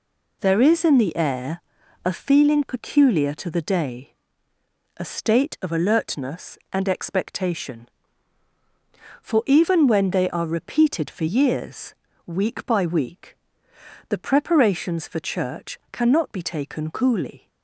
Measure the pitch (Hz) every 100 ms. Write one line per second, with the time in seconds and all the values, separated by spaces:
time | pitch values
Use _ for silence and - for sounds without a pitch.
0 | _ _ _ _ 190 196 277 330 330 269
1 | 202 - 151 127 127 170 _ _ _ _
2 | 185 180 - 285 294 294 - - - -
3 | 277 180 143 151 175 165 160 185 143 123
4 | 131 _ _ _ _ _ _ _ _ -
5 | - - - 233 269 - 170 165 180 220
6 | - - 131 165 - - _ 190 190 180
7 | - 190 - - 185 165 - 117 120 _
8 | _ _ _ _ _ _ _ _ _ _
9 | - - - 220 - 285 330 370 269 208
10 | 190 185 180 170 165 165 - - 311 -
11 | 147 - 165 214 285 135 76 - - _
12 | _ _ - 170 214 - - 214 175 170
13 | 127 170 - _ _ _ _ _ - -
14 | _ 196 - 285 - 330 220 180 - 170
15 | - 165 - - 127 135 - - _ -
16 | 240 302 - 180 - 156 139 - 156 196
17 | 254 220 139 123 _ _